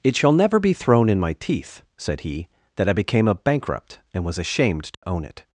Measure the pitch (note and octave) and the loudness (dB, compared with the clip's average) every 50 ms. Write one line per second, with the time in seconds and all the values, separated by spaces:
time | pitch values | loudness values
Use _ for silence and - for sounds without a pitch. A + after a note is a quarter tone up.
0 | - C#3 B2+ - - C#3+ D3+ E3 G3 G#3+ A3 A3 F#3+ G3 F3+ - - C3 A#2+ A#2 | 0 0 0 2 2 4 4 4 2 2 2 2 2 0 -2 0 2 4 4 6
1 | A#2 A2 G2+ F#2+ F2+ E2 D#2+ _ - - C#3+ F#2 - - - - _ _ _ _ | 6 4 2 2 0 -2 -4 _ -4 -4 -4 -4 -6 -12 -20 -20 _ _ _ _
2 | - - D2+ D2+ - E2 C#2+ D#2 F2 _ _ _ _ _ _ - G2 F#2+ G2 G#2+ | -6 -6 -6 -6 -6 -8 -8 -8 -10 _ _ _ _ _ _ -2 0 0 0 0
3 | G2+ - - A2+ A2 A2 G2 - _ C#3 D3 C#3 - - C#2 - _ _ - _ | -2 0 2 2 4 2 2 0 _ 0 0 0 -2 -4 -6 -8 _ _ -20 _
4 | _ _ - F#2 F2 E2+ D#2+ F2+ E2+ - - - C#3 A2 E2+ D#2 - - - _ | _ _ -6 -4 -4 -4 -4 -4 -6 -4 0 0 0 0 0 -2 -8 -12 -20 _
5 | _ - F#2 E2+ D2+ B1+ - - _ _ _ _ | _ -6 -6 -6 -6 -10 -16 -20 _ _ _ _